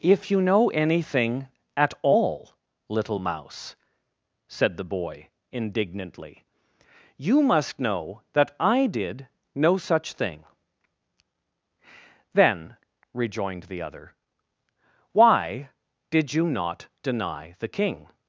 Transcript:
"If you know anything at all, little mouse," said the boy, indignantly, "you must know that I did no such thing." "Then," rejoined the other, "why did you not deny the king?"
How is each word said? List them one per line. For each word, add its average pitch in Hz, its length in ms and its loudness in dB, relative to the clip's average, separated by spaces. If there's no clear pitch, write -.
"If 196 300 2
you 196 100 2
know 196 280 4
anything 139 760 0
at 143 240 2
all, 147 520 2
little 107 300 -2
mouse," 85 580 -8
said 98 300 0
the 95 60 -6
boy, 82 440 -8
indignantly, 92 920 -6
"you 226 240 2
must 180 360 0
know 101 440 -4
that 147 260 0
I 240 280 2
did 123 420 -6
no 160 220 4
such 165 380 -2
thing." 82 320 -6
"Then," 113 460 2
rejoined 98 520 -4
the 87 180 -8
other, 73 320 -12
"why 139 560 4
did 156 220 2
you 160 160 2
not 90 400 -4
deny 90 560 -4
the 113 100 -6
king?" 107 400 -4